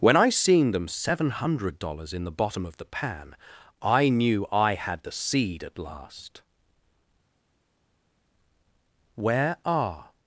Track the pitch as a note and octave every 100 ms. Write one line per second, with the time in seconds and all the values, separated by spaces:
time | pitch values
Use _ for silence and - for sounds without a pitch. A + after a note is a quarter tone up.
0 | A2 D#3 A#3+ - - F3 C3+ F#2+ E2+ -
1 | - E3+ D#3 A2+ C#3+ D3 G2 D#2+ E2+ D2+
2 | D#2 F2 E2+ D#2 G#2+ - F2 - - -
3 | C3+ D#2 C#2+ - - - - _ G2+ B2
4 | C#3+ A#2+ A#2+ G#2+ G2 G#2 G#2+ G2 - F2
5 | - - - C#3 G#2+ E2 D2+ - D#2 D2+
6 | C2 - - - _ _ _ _ _ _
7 | _ _ _ _ _ _ _ _ _ _
8 | _ _ _ _ _ _ _ _ _ _
9 | _ - G#2+ B2 D3 E3+ E3+ E3 A2 D#2
10 | - _